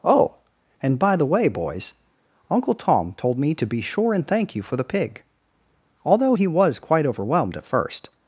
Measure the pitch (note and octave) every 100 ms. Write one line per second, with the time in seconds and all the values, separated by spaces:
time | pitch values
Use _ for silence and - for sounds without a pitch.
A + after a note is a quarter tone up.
0 | E3 C4+ - _ _ _ _ _ C3+ C3
1 | G3 F#3 C#3 F#3+ D3 F2 E2 E2+ - _
2 | _ _ _ _ _ B3 - A#3 - A#2+
3 | E2+ F#2 B2+ B2 C#3+ D#3+ A2 A#2 - -
4 | A3+ G3+ C#3+ G#3+ G#3+ G#2+ F#2+ B2+ B2+ G3+
5 | - - _ _ _ _ _ _ _ _
6 | D3 G#3+ C4 A3+ F#3+ E3 F#3+ A#2 - D#3+
7 | C#3+ A2+ G#2 E3 G#2+ F2 - B2+ - -
8 | - _